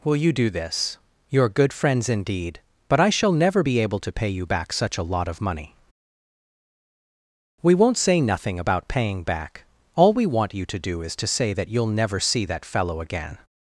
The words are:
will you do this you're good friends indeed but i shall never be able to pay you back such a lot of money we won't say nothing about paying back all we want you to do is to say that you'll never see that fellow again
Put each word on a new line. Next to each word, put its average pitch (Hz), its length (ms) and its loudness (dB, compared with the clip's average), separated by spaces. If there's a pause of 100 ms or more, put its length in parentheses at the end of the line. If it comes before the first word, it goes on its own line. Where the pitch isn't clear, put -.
will 151 120 0
you 156 180 2
do 117 160 2
this 85 480 -6 (320)
you're 131 200 4
good 139 220 2
friends 127 380 0
indeed 92 500 -4 (300)
but 139 100 4
i 190 100 6
shall 208 220 2
never 180 320 2
be 127 200 2
able 101 180 0
to - 140 -6
pay 110 160 -2
you 92 180 -4
back 82 260 -4
such - 240 -2
a 98 60 -4
lot 87 260 -2
of 85 120 -10
money 85 360 -6 (1900)
we 175 120 6
won't 220 240 4
say 180 220 2
nothing 98 380 0
about 87 300 -2
paying 101 360 -2
back 80 400 -6 (300)
all 196 180 6
we 233 120 0
want 113 300 0
you 95 120 -4
to 98 120 -8
do 85 240 -6
is 82 140 -10
to 110 100 -6
say 110 260 -2
that 92 160 -4
you'll 113 200 0
never 107 320 0
see - 260 0
that 82 180 -6
fellow 87 360 -2
again 82 380 -8 (240)